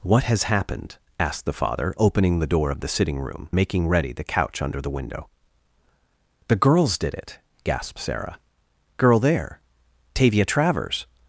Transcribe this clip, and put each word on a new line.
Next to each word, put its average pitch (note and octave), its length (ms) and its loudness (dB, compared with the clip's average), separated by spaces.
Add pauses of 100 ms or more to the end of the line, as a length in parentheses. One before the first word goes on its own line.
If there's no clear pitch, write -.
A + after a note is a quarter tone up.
"What G#2+ 200 4
has A#2 200 0
happened?" - 520 -4 (240)
asked - 260 -4
the D2+ 80 -2
father B1 420 -2
opening F#2+ 440 4
the D#2 100 0
door D2+ 220 2
of C2+ 80 -6
the - 80 -8
sitting D2 320 -2
room - 360 -10
making F#2 320 0
ready D#2 240 0
the - 140 -10
couch - 360 -2
under C#2 200 -4
the C#2 80 -6
window. C2+ 400 -8 (1200)
"The A2+ 80 4
girls C#3 420 4
did D2+ 160 -2
it," - 260 -14 (240)
gasped - 340 -4
Sarah, - 420 -8 (580)
"girl A#2+ 200 6
there, C3+ 420 0 (540)
Tavia G#2 320 4
Travers!" - 640 -2 (200)